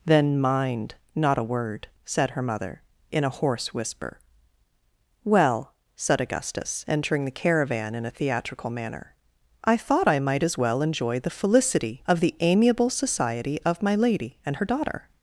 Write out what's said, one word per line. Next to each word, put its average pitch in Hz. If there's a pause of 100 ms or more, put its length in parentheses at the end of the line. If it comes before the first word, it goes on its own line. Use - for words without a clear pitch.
'Then 147
mind, 131 (180)
not 147
a 117
word,' 113 (180)
said 139
her 135
mother, 104 (300)
in 151
a 135
hoarse -
whisper. - (1040)
'Well,' 143 (220)
said -
Augustus, -
entering 151
the 135
caravan 131
in 117
a 110
theatrical 127
manner, 117 (500)
'I 226
thought 320
I 151
might 139
as -
well 123
enjoy 131
the 147
felicity 196
of 175
the 170
amiable 226
society 131
of 170
my 202
lady 208
and 143
her 202
daughter!' 269 (140)